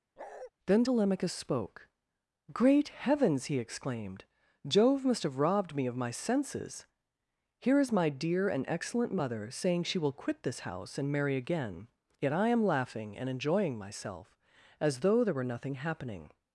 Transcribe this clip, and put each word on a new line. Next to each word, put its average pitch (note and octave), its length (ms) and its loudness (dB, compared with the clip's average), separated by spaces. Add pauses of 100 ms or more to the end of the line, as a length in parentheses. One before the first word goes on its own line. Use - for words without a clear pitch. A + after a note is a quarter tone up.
(680)
Then A3 180 6
Telemachus G#3 540 2
spoke. - 560 -6 (640)
"Great C#4 340 6
heavens!" A3+ 580 2
he C#3+ 120 -2
exclaimed, A2 640 -6 (420)
"Jove B3 380 6
must B3+ 200 2
have C3+ 140 -2
robbed E3+ 380 2
me C3+ 100 0
of A#2+ 120 -2
my B2 120 -2
senses. - 760 -4 (760)
Here C4+ 180 4
is C4+ 140 2
my F3+ 160 4
dear E3 400 0
and C3+ 200 0
excellent A#3+ 440 -2
mother A#2+ 380 -4
saying F3 340 0
she - 140 -4
will D3 140 0
quit - 320 -6
this C3 160 -4
house F#2 380 -8
and C#3+ 140 -2
marry C#3+ 240 0
again, A#2+ 520 -4 (340)
yet C#3 100 0
I G3 160 2
am A#3 160 4
laughing B2 540 0
and B2+ 100 -4
enjoying C#3+ 500 0
myself G2 600 -12 (420)
as C#3+ 200 0
though G#3+ 240 4
there G3 100 2
were B2+ 180 -2
nothing C3 220 -6
happening. B2+ 560 -6 (240)